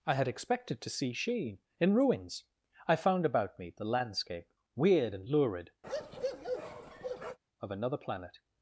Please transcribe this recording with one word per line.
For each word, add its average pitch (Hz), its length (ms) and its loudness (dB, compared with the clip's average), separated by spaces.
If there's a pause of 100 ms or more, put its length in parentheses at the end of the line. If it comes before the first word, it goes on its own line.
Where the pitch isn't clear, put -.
I 143 120 2
had 135 120 2
expected 147 540 -4
to - 80 -10
see 123 240 -2
Sheen 139 460 -2 (200)
in 185 140 6
ruins, 202 520 2 (420)
I 170 80 6
found 185 280 4
about 120 360 2
me 87 120 -10
the - 140 -8
landscape, 107 640 -4 (240)
weird 135 400 4
and 98 160 -10
lurid, 117 440 2 (1900)
of 98 100 -10
another 107 280 -4
planet. 92 400 -10 (240)